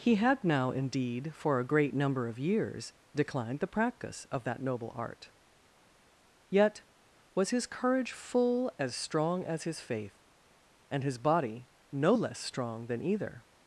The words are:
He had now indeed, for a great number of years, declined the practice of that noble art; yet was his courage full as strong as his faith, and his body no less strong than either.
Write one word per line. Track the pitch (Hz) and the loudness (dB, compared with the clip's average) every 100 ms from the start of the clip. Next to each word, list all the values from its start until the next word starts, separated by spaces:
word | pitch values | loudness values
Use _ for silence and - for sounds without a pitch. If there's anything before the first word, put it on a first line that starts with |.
He | 240 | 6
had | 214 240 269 | 4 4 4
now | 180 143 131 | 2 4 2
indeed, | 131 135 135 123 120 151 | 0 -2 0 -2 -4 -8
for | - 160 131 | -4 0 2
a | 123 | 4
great | 151 147 | 4 4
number | 131 143 131 117 | 2 2 0 -2
of | 113 | -2
years, | 147 214 127 - - _ _ | 0 0 0 -4 -12 _ _
declined | 147 143 139 113 139 | -2 0 0 -2 -4
the | 190 | -2
practice | 214 240 - 107 - - | 0 0 -2 -12 -12 -6
of | 139 | -4
that | 123 117 | -4 -4
noble | 131 123 113 | -4 -4 -6
art; | 120 117 - - _ _ _ _ _ _ _ _ _ _ _ _ | -8 -8 -10 -20 _ _ _ _ _ _ _ _ _ _ _ _
yet | 190 214 - - _ _ _ _ | 4 4 2 -20 _ _ _ _
was | - 196 | -2 2
his | 247 | 0
courage | - - 254 262 240 | -2 -2 2 2 0
full | - - 247 247 247 254 - | -8 -2 2 2 2 -2 -2
as | 135 | -4
strong | - - 160 160 180 | -4 -2 0 0 0
as | - 160 | -2 -4
his | 170 156 | -4 -8
faith, | - 113 104 - _ _ _ _ _ _ _ | -6 -6 -6 -14 _ _ _ _ _ _ _
and | 139 | -2
his | 139 123 | -2 0
body | 139 170 127 113 123 _ _ | 2 2 0 -8 -14 _ _
no | 143 156 | 2 4
less | 240 139 120 | 4 2 -4
strong | - - 120 113 117 | -8 -4 -4 -6 -4
than | 117 | -4
either. | 165 208 110 120 - _ | 0 -2 -2 -8 -20 _